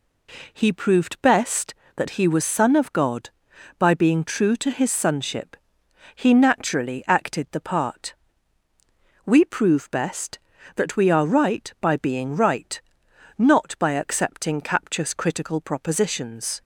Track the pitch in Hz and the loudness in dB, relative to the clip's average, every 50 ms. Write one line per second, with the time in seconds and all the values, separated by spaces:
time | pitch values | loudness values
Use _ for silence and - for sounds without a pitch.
0 | _ _ _ _ _ - - - - - _ - - 214 190 - - 208 190 180 | _ _ _ _ _ -20 -20 -20 -20 -20 _ 0 0 0 0 0 0 2 2 2
1 | 165 - - _ - 262 220 180 240 - - - - - - _ _ _ _ - | 2 0 -10 _ 4 4 4 4 2 -2 -6 -6 -8 -10 -14 _ _ _ _ -6
2 | - - - - 196 170 156 160 - - - - 220 240 285 311 269 - - 175 | -6 -6 -2 0 0 2 2 0 -2 -2 0 2 2 4 4 2 2 0 -2 -2
3 | 143 127 120 117 - - _ _ _ _ _ - - - _ _ 185 175 175 165 | 0 0 -2 -6 -10 -14 _ _ _ _ _ -20 -20 -20 _ _ 4 4 4 4
4 | 175 160 165 165 160 - - - 208 202 233 - - 277 254 - 269 240 - - | 2 2 2 0 -2 -4 -2 0 0 0 0 0 -2 -6 -2 0 -2 -2 -2 -2
5 | - 175 147 143 131 - - 123 - _ - _ _ _ _ _ _ _ _ _ | -2 -2 -2 -2 -6 -6 -8 -8 -10 _ -20 _ _ _ _ _ _ _ _ _
6 | - - _ - - 254 240 247 262 262 - _ - - - 143 120 123 127 135 | -20 -20 _ 0 2 4 6 6 6 4 2 _ -4 -4 -4 -4 -4 -4 -8 -8
7 | - - 185 - _ - - 170 143 _ - 156 _ - 190 170 135 120 - _ | -2 0 0 0 _ -4 -8 -8 -8 _ -8 -10 _ -4 -2 -2 -2 -2 -6 _
8 | - - - _ _ _ _ _ _ _ _ _ _ _ _ _ _ _ _ _ | -18 -18 -18 _ _ _ _ _ _ _ _ _ _ _ _ _ _ _ _ _
9 | _ _ _ _ _ - 226 294 359 _ - - 226 185 151 139 - - - 131 | _ _ _ _ _ 4 4 4 4 _ 0 0 2 2 2 2 0 -4 -4 -4
10 | 127 - - - - - - _ _ _ _ _ - - _ - - - - 214 | -4 -4 -6 -10 -12 -12 -14 _ _ _ _ _ -20 -12 _ -6 -6 -4 0 2
11 | 196 185 170 156 151 156 226 294 294 185 220 - _ - - _ - 165 151 139 | 2 4 4 4 2 2 2 2 2 0 -2 -4 _ -16 -12 _ 0 0 0 0
12 | - 135 127 131 127 135 143 170 226 196 139 113 - _ - - _ _ _ _ | -2 -4 -2 -2 -4 -6 -2 0 0 0 0 -2 -8 _ -16 -16 _ _ _ _
13 | _ _ _ _ - - _ - 220 269 311 - - - - _ 175 151 143 139 | _ _ _ _ -20 -18 _ 2 4 4 4 4 2 -4 -4 _ -2 -2 -2 -4
14 | - - - - 180 - _ - - 165 151 147 - - 185 - _ - - - | -6 -6 -4 -4 -4 -4 _ -6 -6 -4 -4 -4 -4 -2 -4 -4 _ -4 -6 -6
15 | 156 - - - - 175 - - 156 - 160 156 _ - 151 135 - 165 156 - | -6 -6 -6 -4 -4 -4 -4 -4 -8 -6 -6 -6 _ -6 -8 -6 -4 -4 -2 -2
16 | 214 - - - 135 117 113 113 - - - - _ | -2 -2 -2 -8 -8 -10 -10 -10 -10 -10 -10 -10 _